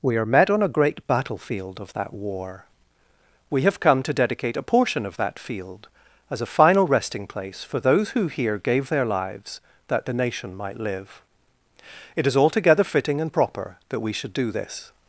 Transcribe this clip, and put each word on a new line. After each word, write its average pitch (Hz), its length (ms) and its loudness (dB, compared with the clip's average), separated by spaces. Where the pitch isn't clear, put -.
We 120 140 2
are 110 80 0
met 135 240 6
on 214 140 2
a 196 40 0
great 151 400 0
battlefield 104 720 -4
of 95 100 -14
that - 220 -8
war. 95 520 -10
We 135 120 2
have - 180 2
come 135 220 6
to 147 100 -4
dedicate 117 420 -2
a 139 80 -6
portion 233 420 2
of 98 120 -10
that 104 200 -4
field 92 520 -10
as 117 100 -4
a 117 120 -6
final 180 340 6
resting 107 400 0
place 98 400 -10
for - 140 -4
those 165 300 2
who 202 180 0
here 110 300 -2
gave 131 280 0
their 143 180 -2
lives 95 540 -6
that 120 160 -2
the 127 80 -4
nation 120 420 -4
might 101 240 -10
live. 98 400 -6
It 156 100 -2
is 127 120 2
altogether 165 480 6
fitting 143 340 0
and 160 140 -4
proper 101 460 -2
that 113 140 -4
we 110 100 -2
should 101 220 -8
do 123 180 -2
this. - 400 -8